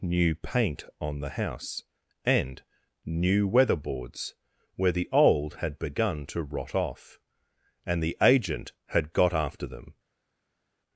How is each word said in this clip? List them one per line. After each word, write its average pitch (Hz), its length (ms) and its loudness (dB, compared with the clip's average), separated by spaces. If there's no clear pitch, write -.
New 87 300 2
paint 87 500 -2
on 73 200 -4
the 71 100 -6
house, - 540 -6
and 76 380 0
new 90 420 2
weatherboards, 76 840 0
where 92 160 2
the 87 200 0
old 90 440 4
had 76 220 -4
begun 78 480 -2
to - 160 -6
rot 71 320 -6
off, 87 460 -4
and 87 160 0
the 82 180 0
agent 98 520 2
had 78 260 -2
got 90 220 4
after 73 340 -2
them! 62 260 -12